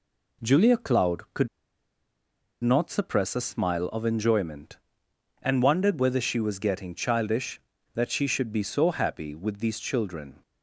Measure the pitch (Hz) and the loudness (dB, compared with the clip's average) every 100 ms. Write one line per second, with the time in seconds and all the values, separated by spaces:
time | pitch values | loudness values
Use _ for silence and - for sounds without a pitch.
0 | _ _ _ _ 117 143 226 233 - 117 | _ _ _ _ 2 4 6 4 2 2
1 | 90 85 - - 123 _ _ _ _ _ | 4 0 -8 -2 -2 _ _ _ _ _
2 | _ _ _ _ _ _ 120 131 165 - | _ _ _ _ _ _ 2 2 2 -4
3 | - 107 95 123 - - 92 87 90 113 | 0 0 0 -4 -6 -2 0 0 -2 -2
4 | 113 113 110 110 82 73 78 - _ _ | -2 2 2 2 0 -8 -16 -20 _ _
5 | _ _ _ _ 131 131 127 165 202 160 | _ _ _ _ 0 4 4 4 0 2
6 | 127 127 - 120 107 95 104 92 90 85 | 0 0 -2 -2 -2 -2 -2 -2 -6 -6
7 | - 117 110 110 - - _ _ _ - | -2 -2 0 -2 -4 -14 _ _ _ -4
8 | 120 - 143 - 117 107 98 - 170 156 | -4 -2 -2 -2 -2 -2 -2 0 0 2
9 | 92 - 78 78 101 101 113 104 - 127 | -4 -2 -10 -4 -6 -2 -4 -4 -4 -2
10 | 104 82 69 67 _ _ | -2 -6 -12 -18 _ _